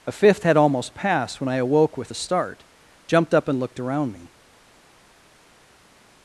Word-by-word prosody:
A - - -4
fifth 205 -1 +4
had 160 -2 +4
almost 140 -5 +2
passed 200 -2 -2
when 135 - -4
I 130 - -2
awoke 150 +5 +2
with - - -10
a - - -12
start, - - -4 0.4
jumped 165 0 +2
up 155 -1 +3
and 135 -3 -1
looked 125 0 -7
around 130 0 -4
me. 85 -4 -19
150 Hz, 165 wpm, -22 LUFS, 130-165 Hz, 0.4 s, fifth